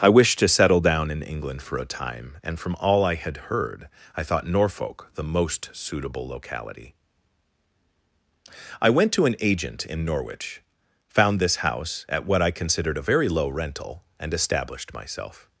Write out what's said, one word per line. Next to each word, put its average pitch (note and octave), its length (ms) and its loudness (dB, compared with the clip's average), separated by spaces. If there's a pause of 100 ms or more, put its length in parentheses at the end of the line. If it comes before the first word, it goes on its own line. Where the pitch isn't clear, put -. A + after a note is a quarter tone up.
I G2 60 10
wished A#2+ 300 8
to G2+ 80 6
settle F2+ 340 6
down D#2+ 300 2
in D2+ 100 -4
England C#2 400 -6
for - 160 -8
a C2 80 -4
time B1 580 -10
and E2 160 -6
from F2+ 200 -4
all G2 260 4
I F2 80 2
had D#2+ 240 -6
heard C2+ 500 -6 (300)
I D#2 60 -4
thought D#2+ 240 -2
Norfolk F#2+ 680 0
the D#2 100 -6
most D#2+ 500 -2
suitable C2 540 -8
locality. A#1 680 -12 (1900)
I A2+ 80 6
went F#3 240 4
to D#3+ 140 4
an A#2 120 2
agent E2 460 -2
in D#2+ 180 -4
Norwich, C#2+ 600 -4 (440)
found G2+ 320 4
this F2+ 180 2
house C#2+ 520 -4
at D2+ 160 -4
what F#2 160 2
I E2+ 80 4
considered D#2+ 480 -2
a C#2+ 60 -4
very C3 260 2
low D#2+ 180 0
rental D2+ 560 -8 (160)
and D#2+ 140 -4
established C2+ 580 -4
myself." - 560 -12 (120)